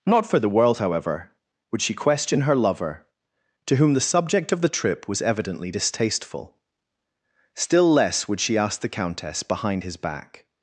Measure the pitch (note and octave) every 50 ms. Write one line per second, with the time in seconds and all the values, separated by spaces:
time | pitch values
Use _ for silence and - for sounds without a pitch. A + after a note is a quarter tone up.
0 | _ G3 A3+ A#3 G#3+ - - D3 A2 G#2 G2 A2 A#2 A#2+ A#2 - G#2 F#2 E2+ E2
1 | E2 E2+ D2+ E2+ F2 _ _ _ _ _ _ _ _ _ - G#2 - - G#2+ -
2 | - D3 D3 C#3+ - - D#3 C#3+ C3+ D3 C#3+ C3 A2 G2 F2+ - F2 D#2 D2+ -
3 | _ _ _ _ _ _ _ _ _ _ _ _ _ - C#3+ B2+ D#3 D3+ C#3 C3
4 | - - - F3 E3+ D#3 - G3 D#3+ - G3 F3 E3 D#3 - - - G#2 E2+ -
5 | - - G2+ - - A2+ A2+ G#2 F#2 F#2+ F2 C#2 E2+ F2+ F2 G2+ - - - -
6 | A#2 A2 - - - - - C#2 - - _ _ _ _ _ _ _ _ _ _
7 | _ _ _ _ _ _ _ _ _ _ _ - - - E3+ F3 F3+ E3+ D#3 C#3+
8 | A2+ F2+ - - - - G#2 F#2+ - - A2+ G#2+ G#2 G#2 - - - A#2 - -
9 | F#2+ F2 E2+ - - D#2 D#2+ - - - F#2 F2 - G#2 G2 F#2+ F2+ F#2 E2+ -
10 | - E2 D2+ C#2 - _ - - _ _ _ _